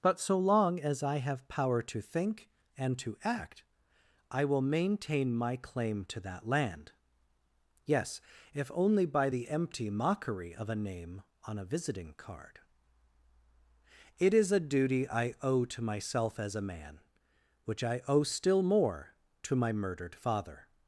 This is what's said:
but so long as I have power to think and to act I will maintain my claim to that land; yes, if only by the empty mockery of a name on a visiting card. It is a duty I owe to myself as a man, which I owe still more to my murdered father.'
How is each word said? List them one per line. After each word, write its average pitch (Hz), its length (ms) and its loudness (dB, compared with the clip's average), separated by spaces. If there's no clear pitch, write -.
but 185 180 4
so 190 180 2
long 185 420 4
as 147 240 -2
I 143 140 0
have 135 300 -4
power 127 360 0
to - 180 -6
think 202 480 -4
and 131 220 -2
to 110 240 -6
act 220 400 -6
I 139 120 2
will 139 160 2
maintain 151 720 0
my 120 220 0
claim 110 480 -4
to - 160 -10
that 92 260 -10
land; 110 460 -2
yes, - 380 0
if 143 200 -6
only 196 320 4
by 139 240 2
the 127 220 -2
empty 151 400 -2
mockery 104 680 -2
of 107 140 -6
a 110 80 -2
name 92 460 -8
on 107 120 -6
a 95 60 -8
visiting 95 480 -6
card. - 480 -16
It 190 160 4
is 202 180 6
a 196 80 4
duty 135 480 2
I 120 340 0
owe 131 220 4
to 123 180 -8
myself 110 560 -2
as 104 160 -4
a 101 120 -4
man, 78 340 -12
which 110 180 -4
I 123 240 -2
owe 147 160 6
still 190 400 2
more 160 540 2
to 135 140 0
my 117 160 2
murdered 92 420 -4
father.' 98 540 -4